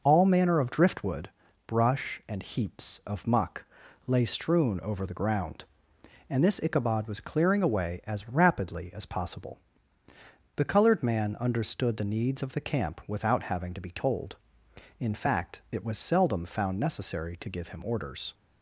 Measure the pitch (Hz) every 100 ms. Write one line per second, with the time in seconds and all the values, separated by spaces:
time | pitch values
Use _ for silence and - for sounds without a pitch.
0 | 143 160 190 180 180 165 123 - 180 -
1 | 101 76 87 _ _ _ - 113 117 135
2 | - - - 101 - - 104 - - -
3 | - 101 - 117 90 - - - - -
4 | - 127 117 - - 170 135 92 104 95
5 | 92 92 104 107 82 - - _ _ _
6 | - - _ 160 175 - 160 151 117 110
7 | 110 104 - 156 175 202 180 107 85 90
8 | - 107 110 135 180 - 90 85 87 -
9 | - 95 90 - - - _ _ _ _
10 | - - - _ _ - 143 202 220 220
11 | 120 113 104 104 123 117 110 - 120 107
12 | 104 110 120 135 135 151 - 143 82 -
13 | - 104 107 120 - 90 90 90 90 -
14 | 135 101 - - _ _ _ - - _
15 | 120 104 - 95 98 - _ 107 113 107
16 | - 175 175 95 85 - 95 95 151 -
17 | 95 85 82 85 98 92 85 82 110 117
18 | 69 64 - - _ _